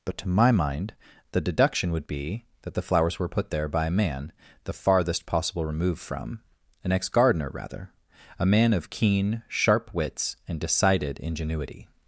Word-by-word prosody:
But -, -, -6 dB
to 95 Hz, -, -5 dB
my 115 Hz, +7 st, +6 dB
mind, 85 Hz, -, 0 dB, 0.4 s
the -, -, +1 dB
deduction 90 Hz, -, +2 dB
would 80 Hz, -2 st, -4 dB
be 80 Hz, +11 st, -6 dB, 0.2 s
that -, -, -9 dB
the -, -, -2 dB
flowers 85 Hz, +1 st, +1 dB
were 90 Hz, -2 st, -2 dB
put 85 Hz, -, -4 dB
there 75 Hz, 0 st, -2 dB
by 80 Hz, +1 st, 0 dB
a 85 Hz, +3 st, -1 dB
man 75 Hz, -8 st, -1 dB, 0.3 s
the -, -, -5 dB
farthest 90 Hz, -3 st, +2 dB
possible 85 Hz, -2 st, -1 dB
remove 80 Hz, +2 st, -2 dB
from -, -, -8 dB, 0.4 s
an 95 Hz, -, +1 dB
ex 95 Hz, 0 st, 0 dB
gardener, 115 Hz, -, +4 dB
rather, -, -, -11 dB, 0.5 s
a -, -, 0 dB
man 110 Hz, +4 st, +5 dB
of 90 Hz, -7 st, -2 dB
keen, 105 Hz, +1 st, +1 dB
sharp 110 Hz, 0 st, +2 dB
wits 80 Hz, -6 st, -2 dB
and 80 Hz, -3 st, -6 dB
decided 95 Hz, -8 st, +2 dB
ingenuity." 80 Hz, -2 st, -6 dB
85 Hz, 175 wpm, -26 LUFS, 80-100 Hz, 0.5 s, my